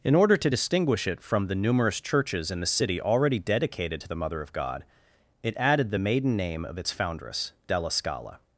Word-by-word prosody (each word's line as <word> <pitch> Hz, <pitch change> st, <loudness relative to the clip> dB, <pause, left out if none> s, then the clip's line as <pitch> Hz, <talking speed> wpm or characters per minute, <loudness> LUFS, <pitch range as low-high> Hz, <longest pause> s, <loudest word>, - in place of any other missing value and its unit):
In 135 Hz, -, +5 dB
order 205 Hz, +4 st, +8 dB
to 155 Hz, -, +1 dB
distinguish 150 Hz, -, +2 dB
it 85 Hz, -, -3 dB
from 100 Hz, -3 st, -1 dB
the 95 Hz, -, -2 dB
numerous 110 Hz, 0 st, +2 dB
churches 100 Hz, -, -1 dB
in 85 Hz, -, -5 dB
the 90 Hz, -, -5 dB
city 90 Hz, +1 st, +2 dB
already 130 Hz, -3 st, +2 dB
dedicated 85 Hz, -2 st, -2 dB
to -, -, -13 dB
the 85 Hz, -, -6 dB
Mother 80 Hz, -1 st, -4 dB
of 75 Hz, -, -15 dB
God, -, -, -5 dB, 0.6 s
it 115 Hz, -, -2 dB
added 140 Hz, -2 st, +3 dB
the 105 Hz, -, 0 dB
maiden 120 Hz, +5 st, +1 dB
name 85 Hz, -3 st, -4 dB
of 90 Hz, +1 st, -9 dB
its 85 Hz, -, -1 dB
foundress, 85 Hz, -3 st, -4 dB, 0.2 s
della -, -, -1 dB
Scala. -, -, -3 dB
100 Hz, 205 wpm, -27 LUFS, 85-130 Hz, 0.6 s, order